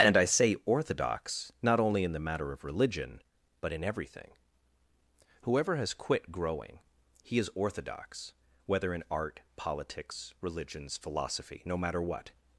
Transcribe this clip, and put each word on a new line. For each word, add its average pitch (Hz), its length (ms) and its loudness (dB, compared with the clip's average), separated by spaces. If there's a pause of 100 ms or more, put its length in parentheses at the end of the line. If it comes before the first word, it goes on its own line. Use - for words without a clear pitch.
And 104 140 8
I 90 80 8
say 104 300 4 (100)
orthodox 76 840 -2 (100)
not 117 180 6
only 104 240 4
in 87 80 0
the 78 80 -4
matter 78 320 -2
of 69 120 -10
religion, 76 580 0 (400)
but 82 100 -2
in 80 120 -4
everything. 95 480 -6 (1120)
Whoever 147 320 2
has 120 180 0
quit - 380 0
growing, 80 480 -4 (440)
he 120 140 -2
is 110 160 0
orthodox, - 800 -4 (320)
whether 95 300 2
in 82 160 -6
art, 78 300 -2 (160)
politics, - 840 -6
religions, 80 560 -6
philosophy - 680 -6
no 90 100 0
matter 87 260 0
what. 87 300 -4 (280)